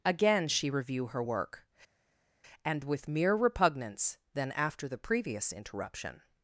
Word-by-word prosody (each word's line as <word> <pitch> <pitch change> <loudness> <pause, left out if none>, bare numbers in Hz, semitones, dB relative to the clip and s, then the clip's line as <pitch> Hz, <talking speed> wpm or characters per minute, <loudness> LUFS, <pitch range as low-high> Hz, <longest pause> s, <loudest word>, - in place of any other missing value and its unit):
Again 190 -1 +5
she 145 0 +3
review 135 -2 -2
her 120 +1 -3
work, 120 -1 -4 1.0
and 150 -2 -1
with 145 0 -3
mere 165 +7 +3
repugnance 140 - +3
than 135 -1 -2
after 150 0 -1
the 130 -2 -7
previous 230 - -1
interruption. - - -9
145 Hz, 130 wpm, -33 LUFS, 130-175 Hz, 1.0 s, Again